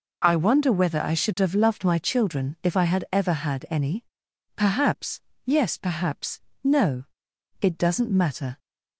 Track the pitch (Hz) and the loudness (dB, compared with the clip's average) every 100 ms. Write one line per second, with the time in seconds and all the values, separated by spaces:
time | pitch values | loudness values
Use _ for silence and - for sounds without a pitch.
0 | _ _ 175 170 180 285 277 180 180 160 | _ _ 0 2 2 2 2 2 0 0
1 | - 165 - - 185 196 220 - 180 170 | -2 -2 -2 -2 0 2 2 2 0 0
2 | - 254 202 139 131 160 180 190 175 185 | 0 0 0 -2 -4 -2 -2 2 2 0
3 | - 196 185 151 151 135 - 156 139 208 | 0 -2 0 -2 -2 -4 -4 -2 -2 -4
4 | _ _ _ _ _ - 208 202 277 - | _ _ _ _ _ -2 0 2 0 -2
5 | - - _ _ - 302 208 - 185 160 | -8 -12 _ _ -2 0 0 -2 -4 -2
6 | 170 - - - - _ 269 285 180 127 | -4 -4 -10 -12 -18 _ 0 2 2 -2
7 | - _ _ _ _ _ 190 165 175 175 | -10 _ _ _ _ _ -2 0 -2 0
8 | 240 190 170 - 131 127 _ _ _ | 0 2 2 -2 -8 -8 _ _ _